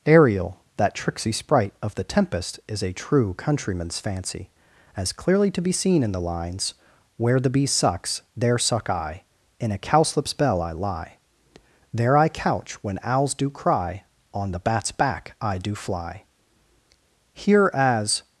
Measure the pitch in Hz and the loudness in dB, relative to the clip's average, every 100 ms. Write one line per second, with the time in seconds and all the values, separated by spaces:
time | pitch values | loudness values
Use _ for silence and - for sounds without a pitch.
0 | 151 165 139 98 90 92 _ - 101 - | 8 8 8 4 -4 -8 _ 0 0 0
1 | - - - 107 - 165 101 _ 104 - | -6 -4 -4 -4 2 2 2 _ -8 -6
2 | 95 - 190 87 - - - 104 95 90 | -2 0 0 -2 -6 -12 -10 -6 -6 -6
3 | - 147 104 90 - 147 - 90 85 - | 0 2 2 -2 -2 -2 -2 -4 -6 -6
4 | 107 95 92 85 85 _ _ _ _ - | -6 -6 -8 -10 -14 _ _ _ _ -6
5 | 95 - - 196 202 180 180 175 190 175 | -6 -4 0 2 2 0 -2 0 2 2
6 | 113 92 85 85 87 92 - - _ _ | 2 -2 -4 -4 -6 -6 -8 -8 _ _
7 | _ - 117 127 131 135 139 - 123 90 | _ -2 2 2 2 2 0 2 0 0
8 | - - _ - 120 120 - 113 - 90 | -6 -8 _ -2 0 2 0 0 -2 -4
9 | 78 85 _ _ _ _ 110 98 - 151 | -4 -10 _ _ _ _ -6 -4 2 2
10 | 151 - 139 - 143 90 85 80 101 85 | 4 0 -4 -2 0 0 -2 -4 -6 -6
11 | 80 - _ _ _ - _ _ _ 113 | -10 -18 _ _ _ -20 _ _ _ -2
12 | 117 147 160 - 190 110 - - 104 95 | 4 4 4 0 -2 -2 -6 -10 -6 -6
13 | 113 131 139 - 139 139 175 135 87 98 | -2 0 0 -2 -4 -2 0 0 -2 -8
14 | _ _ _ 101 101 90 113 113 - - | _ _ _ -6 -4 -2 0 0 -2 -2
15 | 135 85 - - 107 92 101 104 - 90 | -2 -2 -10 -8 -6 -4 -6 -6 -6 -6
16 | 85 95 _ _ _ _ _ _ _ _ | -6 -12 _ _ _ _ _ _ _ _
17 | _ _ _ - - 208 196 135 135 113 | _ _ _ -4 4 4 4 4 2 2
18 | 104 - _ _ | 0 -4 _ _